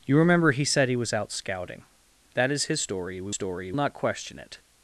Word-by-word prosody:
You 140 - +4
remember 165 -1 +7
he 145 +1 -1
said 135 -1 +4
he 125 - +1
was 120 -2 -2
out 105 -3 -3
scouting. 90 -2 -7 0.5
That 125 +2 +3
is 145 -1 +1
his 155 -1 -1
story. 95 -9 -4
We 100 +2 -9
story 95 -2 -6
not 145 -1 0
question - - -5
it. - - -16
125 Hz, 210 wpm, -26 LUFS, 95-145 Hz, 0.5 s, remember